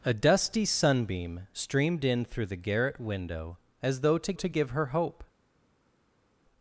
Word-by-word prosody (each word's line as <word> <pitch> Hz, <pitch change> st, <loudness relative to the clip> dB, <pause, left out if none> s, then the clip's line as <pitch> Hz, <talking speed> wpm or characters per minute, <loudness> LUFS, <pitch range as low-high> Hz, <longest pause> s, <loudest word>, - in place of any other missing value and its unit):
A 125 Hz, -2 st, +1 dB
dusty 195 Hz, -, +4 dB
sunbeam 95 Hz, -, +1 dB
streamed 145 Hz, -, 0 dB
in 120 Hz, -2 st, +2 dB
through 115 Hz, 0 st, -5 dB
the 95 Hz, -, -7 dB
garret 105 Hz, +10 st, -1 dB
window 85 Hz, -6 st, -7 dB, 0.2 s
as 130 Hz, +1 st, 0 dB
though 155 Hz, +3 st, +4 dB
to 170 Hz, +4 st, -3 dB
to 185 Hz, +1 st, -4 dB
give 150 Hz, -6 st, -1 dB
her 155 Hz, +5 st, -1 dB
hope. 160 Hz, +4 st, -2 dB
130 Hz, 145 wpm, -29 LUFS, 100-155 Hz, 0.2 s, dusty